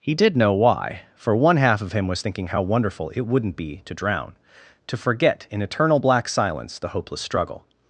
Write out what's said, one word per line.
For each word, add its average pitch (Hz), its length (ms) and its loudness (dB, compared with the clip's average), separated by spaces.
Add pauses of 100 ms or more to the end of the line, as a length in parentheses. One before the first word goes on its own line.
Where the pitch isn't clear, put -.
He 151 120 -2
did 196 200 2
know 110 180 6
why, 101 480 2 (140)
for 110 200 0
one 156 220 4
half 123 220 4
of 98 120 -6
him 98 160 0
was 92 160 -4
thinking 95 260 -6
how - 140 -2
wonderful 98 480 -2
it 117 180 -6
wouldn't 113 300 0
be 78 260 -8
to - 100 -12
drown, 90 420 -4 (520)
to - 100 -6
forget 127 540 0
in 104 120 -4
eternal 151 380 2
black 127 280 2
silence 82 500 -4
the 85 120 -8
hopeless - 320 -8
struggle. - 420 -4 (260)